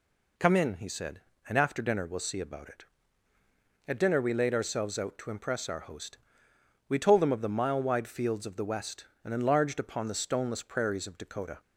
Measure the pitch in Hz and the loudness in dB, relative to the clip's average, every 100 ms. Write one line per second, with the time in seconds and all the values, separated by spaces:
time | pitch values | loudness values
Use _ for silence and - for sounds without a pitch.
0 | _ _ _ _ 175 185 147 87 95 - | _ _ _ _ 4 6 2 -2 -8 -6
1 | 82 - _ _ - 117 143 - 117 104 | -8 -8 _ _ 0 2 2 0 -2 -2
2 | 85 87 - 98 85 73 69 - - _ | -2 -6 -6 -6 -8 -10 -14 -20 -20 _
3 | _ _ _ _ _ _ _ _ - 127 | _ _ _ _ _ _ _ _ -8 2
4 | 190 151 120 117 123 117 110 120 107 107 | 4 4 4 2 2 2 0 -2 -2 -2
5 | 101 - - 107 - 127 - 82 - 73 | -6 -6 -10 -8 -4 -4 -4 -8 -10 -14
6 | - - _ _ _ _ _ _ _ 135 | -14 -16 _ _ _ _ _ _ _ 2
7 | - 202 156 117 110 107 127 139 131 123 | 6 8 6 2 0 0 0 0 0 0
8 | 117 - 117 110 104 95 104 110 - - | -2 -2 -2 -2 -6 -6 -4 -4 -6 -14
9 | - _ 113 117 123 147 147 139 - 117 | -20 _ -6 -2 4 4 2 -2 -6 -6
10 | 110 101 - 127 127 113 - - 110 98 | -4 -6 -2 -2 -2 -6 -4 -2 0 -2
11 | 101 87 104 104 87 78 _ | -6 -12 -10 -8 -8 -10 _